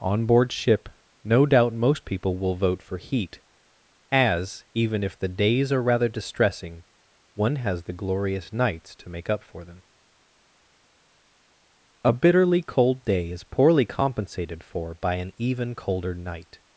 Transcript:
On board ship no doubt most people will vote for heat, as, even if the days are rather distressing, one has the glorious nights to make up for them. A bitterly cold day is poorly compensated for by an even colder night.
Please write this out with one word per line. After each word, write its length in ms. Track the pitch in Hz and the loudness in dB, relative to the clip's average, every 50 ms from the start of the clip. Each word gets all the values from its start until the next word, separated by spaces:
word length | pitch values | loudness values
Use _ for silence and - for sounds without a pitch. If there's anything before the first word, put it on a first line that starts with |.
On 240 | 95 95 101 110 113 | 0 0 0 0 4
board 260 | 110 117 120 127 127 | 4 6 4 4 2
ship 380 | - - - 123 110 - _ - - _ _ _ _ _ _ | -2 -2 4 4 2 2 _ -12 -20 _ _ _ _ _ _
no 220 | 107 113 127 143 | 2 4 4 6
doubt 280 | 143 139 123 120 120 113 | 6 6 4 4 2 0
most 320 | 117 117 131 151 - _ | 0 2 2 0 0 _
people 320 | - 95 92 - 98 92 | -8 -8 -2 -2 -2 -2
will 180 | 92 95 92 92 | 0 -2 -2 0
vote 260 | 90 98 90 90 90 | 2 0 0 0 0
for 160 | - - 98 | -6 -10 -10
heat, 440 | 90 - - 139 123 95 - - - _ _ _ _ _ _ _ _ _ _ _ _ _ _ | -10 -6 -4 -4 -4 -4 -4 -10 -20 _ _ _ _ _ _ _ _ _ _ _ _ _ _
as, 540 | 135 135 131 110 90 85 92 95 - - _ _ _ | 2 2 2 2 2 0 -2 -6 -10 -18 _ _ _
even 300 | 117 117 107 110 101 101 | -2 0 0 0 -2 -4
if 140 | 95 - | -4 -4
the 100 | _ - | _ -6
days 440 | 95 92 92 101 104 117 127 139 127 | -6 -2 0 2 2 2 2 0 0
are 100 | 139 131 | -2 0
rather 280 | 120 123 120 117 120 117 | 2 2 2 2 0 -2
distressing, 760 | 117 117 - - - - 113 101 - - - 85 85 85 - _ _ _ _ _ _ _ _ _ _ | -2 -6 -10 -10 0 0 0 0 0 -4 -14 -14 -14 -16 -20 _ _ _ _ _ _ _ _ _ _
one 220 | 101 104 120 147 | 0 0 0 0
has 260 | 135 120 104 92 87 82 | 0 -2 -2 -2 -2 -4
the 100 | - 87 | -8 -8
glorious 580 | 87 101 95 95 98 101 98 95 92 - - | -6 -4 -4 -2 -2 -2 -2 -4 -4 -6 -8
nights 440 | 110 117 127 113 85 80 _ - - | -4 -2 -2 -2 -2 -6 _ -20 -20
to 140 | - - 90 | -20 -16 -12
make 200 | 87 85 - - | -12 -10 -4 -4
up 140 | 107 104 - | -4 -4 -4
for 200 | - - 95 87 | -16 -16 -16 -16
them. 200 | 87 87 92 _ _ _ _ _ _ _ _ _ _ _ _ _ _ _ _ _ _ _ _ _ _ _ _ _ _ _ _ _ _ _ _ _ _ _ _ _ _ _ _ _ _ _ _ - | -16 -20 -20 _ _ _ _ _ _ _ _ _ _ _ _ _ _ _ _ _ _ _ _ _ _ _ _ _ _ _ _ _ _ _ _ _ _ _ _ _ _ _ _ _ _ _ _ 0
A 80 | 120 120 | 0 2
bitterly 480 | 123 - 170 175 185 185 180 175 180 | 4 4 4 6 6 4 4 2 0
cold 420 | 165 - - - 123 127 127 131 _ | -2 -2 0 2 2 2 2 -2 _
day 280 | - 98 90 87 85 | 0 0 0 0 -4
is 140 | 87 90 - | -8 -12 -12
poorly 420 | _ - - 135 156 170 151 120 | _ 0 4 4 6 6 4 2
compensated 760 | - - - 151 135 123 - 104 - - - 87 80 85 80 - | 0 0 -2 -2 -2 -2 -4 -6 -6 -6 -8 -8 -8 -8 -14 -14
for 300 | - - 90 82 82 82 | -8 -6 -6 -6 -6 -8
by 220 | _ - 92 90 | _ -2 -2 -2
an 180 | 90 90 92 - | -2 -4 -8 -8
even 360 | - 117 123 127 123 120 120 120 | -6 -4 -4 -2 -4 -6 -8 -8
colder 400 | - - - 95 95 92 92 90 | -6 -4 -4 -4 -2 -2 -6 -6
night. 460 | 87 87 90 85 82 85 _ - _ _ _ _ | -6 -8 -10 -10 -12 -14 _ -20 _ _ _ _